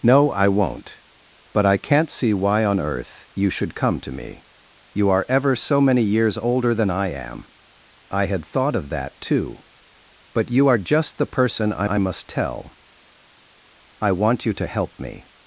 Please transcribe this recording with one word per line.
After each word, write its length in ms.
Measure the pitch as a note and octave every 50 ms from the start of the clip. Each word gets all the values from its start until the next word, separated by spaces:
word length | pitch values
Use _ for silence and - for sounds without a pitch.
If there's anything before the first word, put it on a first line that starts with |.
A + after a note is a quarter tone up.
| -
"No, 280 | A#2 B2+ C#3+ D3 C#3+
I 160 | - G2 G2
won't. 520 | G2+ G2 G2+ G2 C#2 A#1 A#1+ - - - - - - - - - - - - - - -
But 120 | G#2 G2
I 120 | G2 G2+
can't 320 | G2 - - C#3+ D3 E3 D3+
see 240 | - - C3+ A2+ G#2
why 320 | F#2+ F#2+ G2+ G#2 A2 A2
on 140 | G2+ G2+ F#2
earth 480 | D2 D2+ C#2 B1+ B1 - - - - - -
you 140 | F#2+ G2 G2
should 260 | - - G#2 E2+ -
come 240 | - C#3 B2 F2+ C#2+
to 100 | - -
me. 340 | C2 C2 A#1 A1 G1+ - - - - - - - - - - - -
You 160 | G#2 G2+ G2
are 160 | F#2+ F#2+ F#2 -
ever 260 | C3 C3+ C3 C#3 C3
so 240 | - - - D3 C#3+
many 220 | C#3 C3+ B2+ B2
years 360 | A2+ G2+ G#2 A2 A2+ A2 F#2+
older 360 | G#2+ G#2 A#2+ B2 B2+ A#2+ A#2+ A#2
than 160 | G#2 G#2+ G2
I 220 | F2 F#2+ G2 F#2
am." 400 | C#2+ C#2 B1 A#1 A#1 A1 G#1+ - - - - - - - - - - - - -
"I 160 | G2 G2 G2+
had 200 | F2+ G2+ F2 D#2
thought 300 | - - C3+ B2+ D3 C3
of 140 | G2 D2 C#2
that 300 | D#2 C#2+ C2+ C#2 - -
too. 420 | - - D#3 A#2+ E2 B1+ A1 - - - - - - - - - - - - - - - -
But 160 | A#2 G#2 E2+
you 180 | A#2+ C3 C#3
are 100 | C#3 B2
just 400 | A2 F2+ - D3 D#3 D#3 - -
the 80 | - -
person 480 | - - - B2+ A#2+ - - G#2+ G#2+ F#2
I 140 | - G2
I 140 | G2+ G2
must 300 | G#2 G2 F#2 F2 - -
tell. 480 | - - - G2+ C2+ A#1+ A1 - - - - - - - - - - - - - - - - - - - - - - - - - - - -
I 120 | A2 G2+
want 340 | F#2+ F2 G#2 A2 B2 - -
you 80 | A#2 G2
to 120 | - F#2+
help 320 | D#2+ - A2 F#2 - - -
me." 280 | C2+ A#1 G#1 G1+ - - - - -